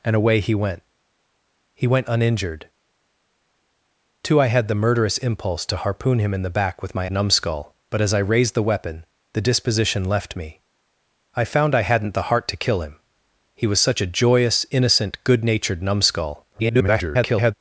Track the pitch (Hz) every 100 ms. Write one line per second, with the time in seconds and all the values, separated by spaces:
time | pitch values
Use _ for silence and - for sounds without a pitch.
0 | 117 110 110 113 98 104 101 85 _ _
1 | _ _ _ _ _ _ _ _ 123 131
2 | 117 117 117 110 92 80 - _ _ _
3 | _ _ _ _ _ _ _ _ _ _
4 | _ _ - 151 127 123 107 104 113 120
5 | 107 - 127 107 98 85 - 95 101 98
6 | 131 123 104 95 92 95 95 - 92 95
7 | 92 98 101 - - 78 - _ _ 107
8 | 104 101 98 113 120 - 107 101 85 80
9 | - _ _ 113 104 120 - 107 110 -
10 | 92 101 - 92 80 - _ _ _ _
11 | _ _ _ - 117 147 151 131 98 117
12 | 104 95 - 120 - - - 98 78 73
13 | _ _ _ _ _ _ 110 101 - 123
14 | 92 - 120 123 120 - - 135 123 -
15 | 101 - - 123 113 110 - 87 98 104
16 | 95 - 78 73 _ - 110 117 95 -
17 | 85 76 117 110 117 107